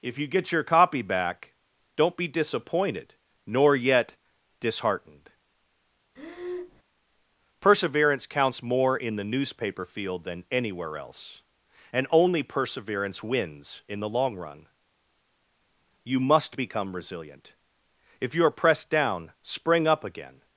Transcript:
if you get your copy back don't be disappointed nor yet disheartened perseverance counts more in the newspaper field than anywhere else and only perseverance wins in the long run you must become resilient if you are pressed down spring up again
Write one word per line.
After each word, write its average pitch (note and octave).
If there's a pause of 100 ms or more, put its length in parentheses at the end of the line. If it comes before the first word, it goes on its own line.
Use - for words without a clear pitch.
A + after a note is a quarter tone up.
if B2
you D3
get F3
your D#3+
copy E3
back F#2 (420)
don't F3
be F3
disappointed D3+ (320)
nor C#3
yet B2 (440)
disheartened G2 (2250)
perseverance D3+
counts C3+
more C3
in A2+
the G2+
newspaper G#2+
field F#2
than F2
anywhere F2+
else - (500)
and C3
only E3+
perseverance G#2
wins F#2
in G#2
the G#2+
long A#2+
run D#2 (1400)
you C3
must C#3+
become G2+
resilient E2 (680)
if B2+
you E3
are D3
pressed -
down G#2+ (100)
spring E3
up D#3
again C2+ (120)